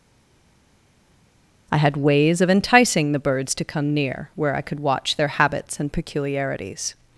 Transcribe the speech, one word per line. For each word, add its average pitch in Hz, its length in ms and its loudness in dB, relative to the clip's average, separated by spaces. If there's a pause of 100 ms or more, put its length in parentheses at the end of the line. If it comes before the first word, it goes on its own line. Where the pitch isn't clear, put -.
(1700)
I 156 60 2
had 147 200 2
ways 147 440 2
of 175 80 4
enticing 190 640 4
the 147 60 0
birds 135 360 -2
to 165 100 -6
come 147 280 -2
near 143 420 -4
where 147 200 -2
I 139 80 -4
could 147 160 -8
watch 143 380 -2
their 151 100 0
habits - 520 0
and 147 140 -4
peculiarities. 139 1000 -6 (220)